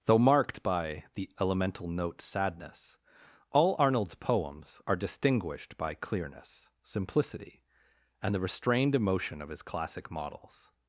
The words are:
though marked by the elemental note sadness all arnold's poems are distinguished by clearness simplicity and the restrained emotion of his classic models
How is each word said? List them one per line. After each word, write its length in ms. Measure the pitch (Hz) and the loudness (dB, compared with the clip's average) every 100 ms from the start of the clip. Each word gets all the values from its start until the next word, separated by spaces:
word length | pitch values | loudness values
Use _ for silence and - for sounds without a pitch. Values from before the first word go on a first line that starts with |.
though 140 | - 113 | 6 6
marked 440 | 123 143 123 - | 8 6 2 -4
by 400 | 101 87 82 76 - | -2 0 -2 -6 -8
the 160 | - 95 - | -8 -8 -2
elemental 480 | 95 95 95 - 87 | 0 2 0 -2 -6
note 340 | 87 87 - | -2 -4 -4
sadness 760 | - 101 98 85 85 - - - _ - - _ _ | -6 -2 -2 -4 -14 -14 -18 -20 _ -20 -20 _ _
all 240 | 143 175 - | 4 4 4
arnold's 380 | 139 127 98 | 4 4 0
poems 640 | - - 113 76 73 - - - | -4 0 0 0 -8 -16 -12 -2
are 80 | 92 | 0
distinguished 800 | 98 - 139 123 85 71 - - | 0 0 2 2 0 -8 -12 -6
by 180 | 80 | -6
clearness 760 | 78 - 101 76 69 - - - _ | -6 -4 -2 -2 -8 -18 -20 -20 _
simplicity 800 | - 107 95 151 - - - _ _ _ _ _ _ _ | -6 -4 0 0 0 -6 -14 _ _ _ _ _ _ _
and 120 | 101 | -2
the 60 | 98 | 0
restrained 560 | 92 - 123 120 139 135 | -2 -2 2 4 4 4
emotion 460 | 101 95 - 76 | 2 2 -2 -8
of 80 | 73 | -10
his 120 | 76 | -10
classic 480 | - 85 80 - - | -6 -6 -6 -8 -10
models 640 | 80 73 - - - - _ | -8 -8 -10 -18 -20 -20 _